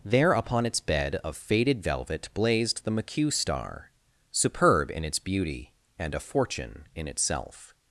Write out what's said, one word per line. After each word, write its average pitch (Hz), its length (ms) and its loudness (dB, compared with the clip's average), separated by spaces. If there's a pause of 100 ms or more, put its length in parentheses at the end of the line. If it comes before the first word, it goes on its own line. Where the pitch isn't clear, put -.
There 131 300 4
upon 117 320 2
its 113 140 -2
bed 73 380 0
of 78 200 -6
faded 117 460 2
velvet 73 500 -2
blazed 113 520 0
the 110 60 -2
"McHugh 139 400 0
star," 52 600 -4 (400)
superb 113 580 4
in 80 140 -4
its 78 160 -4
beauty 82 560 -4 (240)
and 76 160 -4
a 76 40 -4
fortune - 760 -4
in 80 120 -6
itself. - 680 -4 (160)